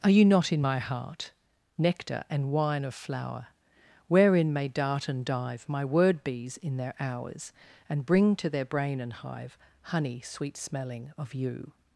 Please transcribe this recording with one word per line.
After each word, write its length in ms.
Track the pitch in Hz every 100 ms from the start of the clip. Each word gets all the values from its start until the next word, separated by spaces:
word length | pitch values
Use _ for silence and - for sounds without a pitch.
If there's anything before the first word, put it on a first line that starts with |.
Are 60 | 196
you 160 | 196
not 260 | 202 196 -
in 120 | 156
my 180 | 139 131
heart, 540 | - 127 - 165 - _ _ _ _ -
Nectar 460 | 170 175 - 127 -
and 220 | 147 139
wine 340 | 147 151 147
of 100 | 135
flower, 520 | - - 131 127 120 120 _ _ _ _ _ _
Wherein 460 | 180 202 185 156
may 160 | 143 139
dart 400 | 139 139 139 -
and 160 | 131
dive 420 | 123 131 123 120 -
My 160 | 143
word 400 | 139 156 185 170
bees 320 | 143 123 123
in 220 | - 165 131
their 180 | 127 -
hours, 500 | 135 123 - - - _ - - _
And 160 | 151
bring 320 | 127 185 208 202
to 120 | 165
their 140 | 143
brain 380 | 131 147 143 135
and 100 | 120
hive 460 | 117 135 120 123 _ _ _
Honey, 400 | - 170 139 120
sweet 340 | - - 143
smelling 580 | - - 139 127 120 131 -
of 160 | 135
you? 400 | 131 131 120 - _ _